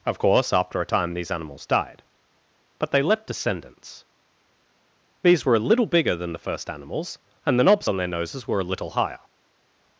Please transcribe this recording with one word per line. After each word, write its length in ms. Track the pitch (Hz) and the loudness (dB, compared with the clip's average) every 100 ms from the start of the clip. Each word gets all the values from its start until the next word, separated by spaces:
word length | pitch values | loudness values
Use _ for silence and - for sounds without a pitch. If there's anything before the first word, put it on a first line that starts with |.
Of 120 | - 104 | -4 0
course, 340 | 101 110 127 | 4 4 4
after 300 | 95 90 92 | 0 0 -4
a 40 | |
time, 280 | 87 107 87 | 0 0 0
these 180 | 87 87 | -4 -4
animals 340 | 87 78 73 | -6 -6 -12
died. 380 | - 120 71 60 _ _ _ _ _ _ _ _ | -2 0 0 -12 _ _ _ _ _ _ _ _
But 120 | 151 | -2
they 120 | 139 | 0
left 240 | 147 220 - | 2 -2 -2
descendants. 760 | 117 117 92 65 - - - _ _ _ _ _ _ _ _ _ _ _ _ | -6 -4 -4 -8 -20 -20 -20 _ _ _ _ _ _ _ _ _ _ _ _
These 220 | 175 170 | 4 4
were 100 | 135 | 4
a 140 | 113 110 | 2 4
little 160 | - | 2
bigger 300 | 185 170 123 | 4 2 2
than 180 | 85 87 | -2 -4
the 60 | 82 | -6
first 300 | - 82 - | -6 -6 -8
animals 500 | 76 71 107 175 - _ _ | -12 -8 -8 -8 -14 _ _
and 140 | - 123 | 0 4
the 40 | |
knobs 260 | 147 208 - | 4 4 2
on 100 | 98 | -2
their 100 | 90 | -2
noses 420 | 85 85 - - | -4 -6 -8 -4
were 120 | 101 | -2
a 40 | |
little 260 | 90 90 87 | -2 -4 -4
higher. 280 | 123 92 64 _ _ _ _ _ _ _ | -2 -4 -6 _ _ _ _ _ _ _